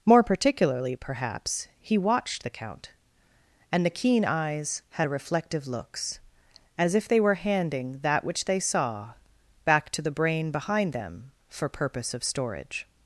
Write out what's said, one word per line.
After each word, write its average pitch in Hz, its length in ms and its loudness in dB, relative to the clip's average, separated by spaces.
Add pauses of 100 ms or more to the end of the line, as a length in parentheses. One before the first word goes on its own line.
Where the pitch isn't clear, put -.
More 233 180 10
particularly 131 720 2
perhaps - 720 -6 (120)
he - 180 0
watched 208 460 0
the 123 80 -8
Count, 95 400 -12 (800)
and 175 140 2
the 170 40 2
keen 240 340 4
eyes 151 580 -2 (100)
had 156 160 0
a 143 40 0
reflective 143 580 -2
looks, - 520 -8 (580)
as 175 180 2
if 214 120 2
they 233 120 4
were 208 160 4
handing 147 680 -2
that 151 200 2
which - 220 -4
they 190 140 0
saw, 113 540 -2 (520)
back 151 260 4
to - 100 -6
the 151 100 -2
brain 160 400 0
behind 190 420 -2
them 113 380 -10 (180)
for - 200 -4
purpose - 440 -6
of 123 100 -8
storage. - 640 -6 (180)